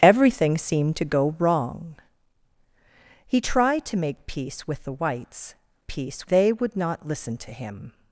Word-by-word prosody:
Everything 190 - +7
seemed 155 -1 0
to 170 - -1
go 145 0 +1
wrong. 170 0 0 1.3
He 255 -2 +2
tried 265 +5 +2
to 215 - -3
make 150 -6 -4
peace 135 -2 -8
with 150 -4 -6
the 135 - -7
whites, 130 -4 -6 0.3
peace 135 -1 -8
they 190 +4 +6
would 230 -2 -3
not 170 -4 -3
listen 120 -6 -5
to - - -14
him. 105 0 -12
160 Hz, 150 wpm, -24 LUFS, 140-195 Hz, 1.3 s, Everything